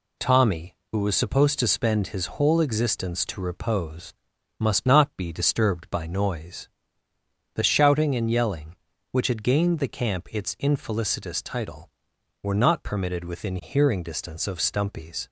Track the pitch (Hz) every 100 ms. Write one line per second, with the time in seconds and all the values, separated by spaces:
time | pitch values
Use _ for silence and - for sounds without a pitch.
0 | _ _ - 131 123 82 85 _ _ 107
1 | 101 - 117 135 143 - - - 113 107
2 | 95 95 - - 143 165 151 107 117 -
3 | 92 82 - - 90 87 - 104 80 80
4 | - _ _ _ _ _ 110 104 127 143
5 | 143 - 87 80 - - 107 87 - 87
6 | 82 95 101 80 80 - - _ _ _
7 | _ _ _ _ _ - 110 - 147 143
8 | 156 127 113 117 117 85 78 - _ _
9 | _ 127 123 113 104 139 175 170 135 -
10 | 120 92 - 110 - - 139 147 - 110
11 | 110 - 92 82 - 127 98 73 - _
12 | _ _ _ _ 101 98 127 170 - 104
13 | 90 90 85 87 101 92 - 139 143 95
14 | 82 80 - 80 - 90 - 104 101 85
15 | 82 - -